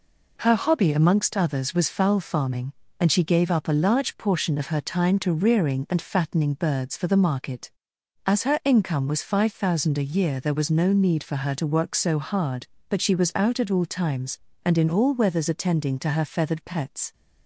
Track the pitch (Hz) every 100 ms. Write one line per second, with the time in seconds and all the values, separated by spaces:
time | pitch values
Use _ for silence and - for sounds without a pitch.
0 | _ _ _ - 233 220 - 320 175 147
1 | 160 202 - 202 165 135 131 175 165 -
2 | 190 202 - 156 131 123 131 - - _
3 | 170 - 160 170 175 165 - 151 185 247
4 | 269 - 208 170 - 147 143 156 - 180
5 | 175 190 185 160 208 233 151 131 135 170
6 | - 190 160 160 147 143 160 135 131 -
7 | 170 196 185 135 - 127 - _ _ _
8 | _ _ - 202 262 294 277 247 - 151
9 | 135 151 - 202 214 - 190 165 160 143
10 | 139 170 175 131 151 147 151 160 180 202
11 | 190 160 - 139 139 139 156 160 160 -
12 | 175 156 143 196 151 127 - - _ 190
13 | - 180 175 - 208 247 208 185 175 -
14 | 170 135 131 - - - 180 165 156 175
15 | 262 247 208 165 151 156 185 165 143 131
16 | 160 151 156 - 160 156 - 170 135 -
17 | - _ _ _